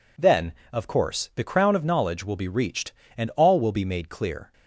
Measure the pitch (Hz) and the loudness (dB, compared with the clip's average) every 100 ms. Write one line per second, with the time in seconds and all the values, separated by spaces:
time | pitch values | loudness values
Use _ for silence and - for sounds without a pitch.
0 | _ - 180 101 82 - - 120 - 135 | _ 2 4 4 0 -10 -8 -8 -2 -2
1 | 85 - - - - 185 202 196 156 170 | 0 -4 -8 -8 -2 2 2 2 0 0
2 | 95 85 98 95 92 104 107 - - _ | 0 -4 -6 -4 -2 -2 -2 -4 -12 _
3 | _ - 117 - 165 185 113 104 95 90 | _ -6 -6 4 4 6 2 -2 -2 -4
4 | 82 - 101 73 - _ | -6 -6 -6 -6 -14 _